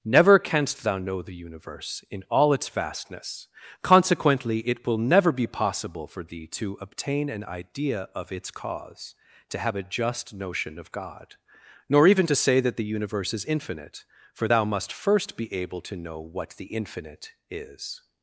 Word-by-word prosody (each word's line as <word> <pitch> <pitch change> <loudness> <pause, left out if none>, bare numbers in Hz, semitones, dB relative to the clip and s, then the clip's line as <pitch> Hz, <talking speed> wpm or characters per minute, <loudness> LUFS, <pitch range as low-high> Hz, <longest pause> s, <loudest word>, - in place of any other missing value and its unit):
"Never 175 - +9
canst 145 -4 -1
thou 95 - 0
know 95 0 -5
the 90 +1 -13
universe 85 -2 -10
in 95 -1 -10
all 145 +6 +5
its 135 - -1
vastness; - - -7 0.4
consequently 140 -11 +5
it 120 +1 -2
will 115 -2 +2
never 170 - +5
be 125 -4 -1
possible - - -4
for 90 - -10
thee 80 -1 -13
to 100 +4 -6
obtain 140 +9 -3
an 105 -5 -7
idea 95 +5 -5
of - - -8
its 90 -1 -7
cause, - - -10 0.4
to - - -5
have 115 -3 -2
a 100 - -4
just 115 +5 -3
notion 90 -5 -5
of 80 -1 -16
God, - - -11 0.5
nor 145 +4 +7
even 190 -2 +7
to 150 -3 +2
say 130 -1 +5
that 125 -2 0
the 110 -2 -3
universe 105 -3 -3
is 110 -1 -4
infinite, 95 - -5 0.3
for 110 - -2
thou 115 0 +4
must 105 -2 -3
first 205 -1 +1
be 115 -1 -7
able 90 -1 -5
to 100 +3 -9
know 80 -2 -10
what 80 +1 -9
the - - -13
Infinite 110 - -9 0.2
is!" 440 +3 -10
110 Hz, 175 wpm, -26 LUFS, 95-145 Hz, 0.5 s, Never